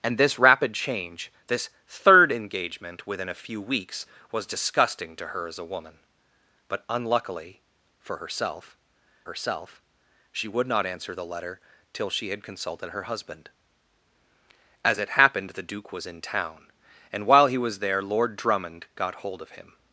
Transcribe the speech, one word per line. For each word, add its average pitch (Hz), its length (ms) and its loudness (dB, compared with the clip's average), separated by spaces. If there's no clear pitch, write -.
And 117 140 0
this 135 220 4
rapid 127 340 8
change, 90 580 -6
this - 220 -2
third 180 440 8
engagement 92 720 -6
within 95 240 -4
a 90 60 -6
few 110 260 -8
weeks, 107 440 -6
was 110 160 -4
disgusting 92 720 0
to 85 100 -8
her 85 200 -6
as 80 120 -10
a 87 60 -8
woman. 80 340 -10
But, - 220 -4
unluckily 113 720 -2
for - 180 -8
herself 82 600 -8
herself, 87 580 -8
she - 160 -6
would 123 200 0
not 107 180 2
answer 92 280 -8
the 87 120 -8
letter 87 340 -8
till 101 180 -4
she 101 200 -4
had 104 120 -6
consulted 90 480 -10
her 95 140 -8
husband. 92 460 -10
As 110 140 2
it 101 120 -4
happened 101 400 4
the 95 120 -10
Duke 101 300 -10
was 90 140 -8
in 85 160 -12
town, 80 460 -6
and 104 140 -6
while 139 220 8
he 127 100 0
was 113 220 -2
there 98 220 0
Lord 104 340 0
Drummond 90 500 -2
got 92 200 -4
hold 92 260 -10
of 78 100 -14
him. - 220 -20